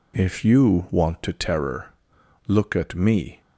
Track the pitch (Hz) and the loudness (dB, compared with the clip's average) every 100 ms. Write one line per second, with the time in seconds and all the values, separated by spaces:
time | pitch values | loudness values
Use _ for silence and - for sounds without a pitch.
0 | _ - 92 - 107 127 127 87 90 90 | _ -2 -2 0 2 4 4 2 0 -2
1 | 82 85 - - - 82 69 62 - _ | -2 -4 -10 -8 -4 -4 -4 -8 -14 _
2 | _ _ _ _ - 101 101 - 78 85 | _ _ _ _ 0 0 0 -4 -4 -2
3 | 101 107 65 - _ | 0 0 -4 -16 _